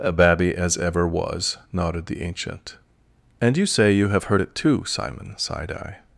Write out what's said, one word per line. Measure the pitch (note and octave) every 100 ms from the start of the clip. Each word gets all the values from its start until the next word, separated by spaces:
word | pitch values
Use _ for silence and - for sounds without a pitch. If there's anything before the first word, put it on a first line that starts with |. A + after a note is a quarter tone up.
"A | F2+
babby | E2+ F2 E2+ F2+
as | F2 F2 -
ever | F2 F2 F2
was," | E2 E2 E2+ - - _
nodded | F2+ E2+ E2 D#2+
the | -
Ancient. | E2+ - - - - - _ _ _ _ _ _
"And | A#2+
you | D3
say | G3+ - G#2+
you | G2+ G2+
have | G2+
heard | - G2+
it | F2+
too, | - D#3 A2
Simon?" | F#2 - C2 B1+ - G#2
sighed | - - -
I. | - - - _